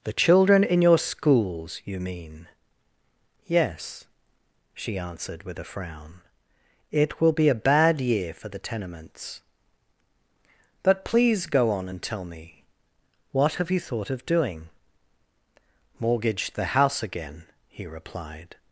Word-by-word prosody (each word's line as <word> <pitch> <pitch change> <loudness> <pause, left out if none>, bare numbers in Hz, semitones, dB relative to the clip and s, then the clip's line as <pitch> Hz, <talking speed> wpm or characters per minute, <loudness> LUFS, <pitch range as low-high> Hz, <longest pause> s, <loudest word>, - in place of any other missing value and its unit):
"The 110 - -6
children 190 - +6
in 175 -3 +2
your 170 -1 +7
schools, 100 - 0
you 95 -2 -7
mean." 85 -3 -10 1.0
"Yes," - - -1 0.7
she - - -6
answered 90 -2 -8
with - - -10
a - - -9
frown. 85 -2 -12 0.7
"It 150 0 0
will 165 0 +5
be 155 -1 +4
a 135 - +2
bad 150 +7 +4
year 110 -10 -1
for 105 - -13
the 100 -1 -11
tenements. 90 -7 -10 1.4
But 190 0 +3
please 230 -6 +2
go 125 -6 +2
on 95 -3 -3
and 95 -1 -10
tell 105 -5 -6
me. 85 -2 -16 0.7
What 145 +3 +2
have 180 0 -3
you 185 - +2
thought 115 -6 -6
of 130 -2 -6
doing?" 105 - -1 1.3
"Mortgage 115 -3 -1
the - - -3
house 140 0 +2
again," 80 -6 -9 0.2
he - - -12
replied. 80 0 -13
110 Hz, 130 wpm, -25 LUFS, -, 1.4 s, your